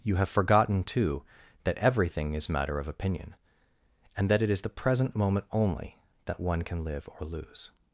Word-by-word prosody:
You 105 -5 +1
have 95 -1 +2
forgotten, 100 0 +5
too, 100 - 0 0.4
that - - 0
everything 95 -10 +2
is 75 0 -1
matter 70 +1 -1
of 70 - -7
opinion; 95 -4 -5 0.8
and 100 +1 +1
that 105 +1 +5
it 110 - +3
is 100 -2 +1
the 110 - -4
present 130 +5 +1
moment 100 -1 +1
only 105 -6 -1 0.3
that - - -5
one 85 -1 -1
can 85 -1 -5
live 75 -3 -7
or - - -6
lose. 80 -1 -4
95 Hz, 180 wpm, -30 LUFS, 80-105 Hz, 0.8 s, forgotten